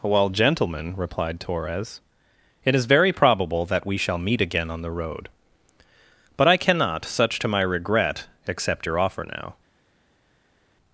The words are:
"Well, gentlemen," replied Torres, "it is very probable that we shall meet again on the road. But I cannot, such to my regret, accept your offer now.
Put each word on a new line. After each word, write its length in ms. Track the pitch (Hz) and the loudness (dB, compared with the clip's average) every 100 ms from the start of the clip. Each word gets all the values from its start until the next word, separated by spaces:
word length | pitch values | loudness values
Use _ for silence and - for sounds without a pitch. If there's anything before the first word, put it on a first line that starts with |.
"Well, 260 | 104 101 101 | 4 2 2
gentlemen," 640 | 95 120 160 98 76 82 | 2 2 2 -2 -2 -6
replied 440 | 95 87 - 82 82 | -6 -4 -2 -4 -4
Torres, 600 | - 85 78 87 92 - _ _ _ _ _ _ | -6 -4 -4 -6 -8 -14 _ _ _ _ _ _
"it 100 | - | 0
is 100 | 135 | 0
very 280 | 117 143 190 | 4 4 4
probable 520 | - 135 104 87 85 87 | 4 4 4 0 0 0
that 180 | 92 | -2
we 120 | 98 98 | 0 -2
shall 200 | - 87 | -2 -2
meet 240 | 92 120 | -2 0
again 280 | 90 87 82 | 0 0 -4
on 120 | 82 | -6
the 100 | 82 | -6
road. 380 | 85 80 69 - _ _ _ _ _ _ _ _ _ _ - | -4 -6 -8 -12 _ _ _ _ _ _ _ _ _ _ 2
But 100 | 139 | 4
I 100 | 180 | 4
cannot, 480 | - 175 110 80 | 2 2 0 -2
such 340 | - - 117 - | -6 0 0 0
to 80 | 117 | 0
my 140 | 101 | 0
regret, 640 | 92 90 87 110 85 - - _ - | 0 0 0 0 0 -4 -12 _ -10
accept 400 | 90 - 82 | -6 -4 -4
your 120 | 85 82 | -2 0
offer 280 | 95 - | -2 -4
now. 300 | 82 - - - _ _ _ _ _ _ _ _ _ _ _ _ _ | -10 -10 -12 -16 _ _ _ _ _ _ _ _ _ _ _ _ _